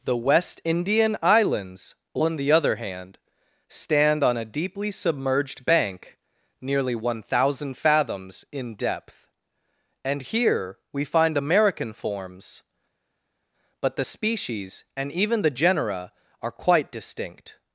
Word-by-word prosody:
The 125 Hz, -, 0 dB
West 140 Hz, +8 st, +2 dB
Indian 205 Hz, +7 st, +2 dB
Islands, 100 Hz, -, +2 dB, 0.2 s
on 160 Hz, 0 st, +1 dB
the 140 Hz, +1 st, +1 dB
other 160 Hz, -1 st, +4 dB
hand, 95 Hz, -4 st, -9 dB, 0.5 s
stand 150 Hz, 0 st, +2 dB
on 120 Hz, -, +4 dB
a 115 Hz, -1 st, -4 dB
deeply 185 Hz, -, -4 dB
submerged 140 Hz, -8 st, -1 dB
bank, 100 Hz, -, +1 dB, 0.4 s
nearly 130 Hz, -2 st, -1 dB
one 115 Hz, 0 st, -3 dB
thousand 135 Hz, +3 st, 0 dB
fathoms 100 Hz, -12 st, +1 dB
in 125 Hz, -5 st, -7 dB
depth, 105 Hz, -, -5 dB, 0.8 s
and 140 Hz, +1 st, -2 dB
here 135 Hz, -, 0 dB
we 140 Hz, +1 st, -2 dB
find 160 Hz, +1 st, +3 dB
American 165 Hz, -, +2 dB
forms, 95 Hz, -3 st, -7 dB, 1.2 s
but -, -, -1 dB
the -, -, 0 dB
species 120 Hz, -, -1 dB
and 135 Hz, +1 st, -4 dB
even 210 Hz, +5 st, +1 dB
the 155 Hz, -, +3 dB
genera 125 Hz, -, +1 dB, 0.3 s
are -, -, -4 dB
quite -, -, +2 dB
distinct. -, -, -7 dB
140 Hz, 120 wpm, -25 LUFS, 115-165 Hz, 1.2 s, other